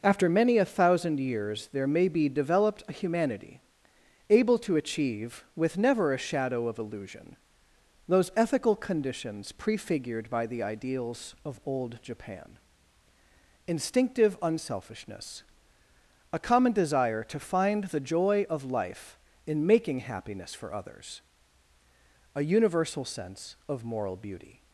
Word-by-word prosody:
After 200 -2 +5
many 230 +6 +5
a 195 - +5
thousand 175 -4 +3
years 105 -5 -4
there 135 -1 -2
may 165 +6 +4
be 165 -5 +1
developed 180 +10 +2
a - - -9
humanity 170 -4 -4 0.7
able 240 +2 +7
to 215 -8 -1
achieve, 125 -7 -3
with 165 +1 0
never 205 - +4
a - - -1
shadow 130 -4 -2
of 115 -1 -6
illusion, 105 -3 -11 0.7
those 185 0 +4
ethical 230 -1 +3
conditions 130 - -6
prefigured 130 - -3
by 115 -1 -1
the 120 0 -6
ideals 120 +3 -6
of 140 -9 -10
Old 125 -4 -5
Japan: - - -14 1.1
instinctive 220 - +2
unselfishness, 160 - -6 0.9
a - - -3
common 245 0 +5
desire 135 - +1
to 150 - -9
find 195 +6 0
the 160 -5 -3
joy 185 +8 +2
of 150 -5 -5
life 130 - -5 0.3
in 155 0 -1
making 215 - +5
happiness 95 -5 -9
for - - -12
others, - - -11 1.1
a 140 - -2
universal 170 -5 +2
sense 95 -4 -10
of 135 -5 -6
moral 105 -5 -5
beauty. 95 -2 -15
150 Hz, 125 wpm, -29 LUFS, 120-195 Hz, 1.1 s, able